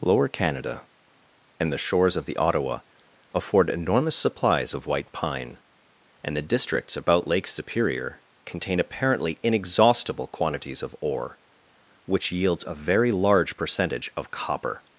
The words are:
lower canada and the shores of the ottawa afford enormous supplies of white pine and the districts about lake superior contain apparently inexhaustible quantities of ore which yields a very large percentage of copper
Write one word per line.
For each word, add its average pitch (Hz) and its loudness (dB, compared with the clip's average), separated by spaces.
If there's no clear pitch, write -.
lower 117 4
canada 67 -2
and 82 2
the 69 -2
shores 92 2
of 73 -4
the - -8
ottawa 73 0
afford 90 4
enormous 101 0
supplies 76 0
of 67 -6
white 71 -2
pine 65 -6
and 73 -4
the 76 0
districts - -2
about 85 2
lake 90 0
superior 64 -4
contain 87 -2
apparently 87 0
inexhaustible 110 2
quantities 71 -4
of 64 -8
ore 65 -4
which 95 0
yields 90 0
a 85 -8
very 90 2
large 95 4
percentage 78 -2
of - -8
copper - -6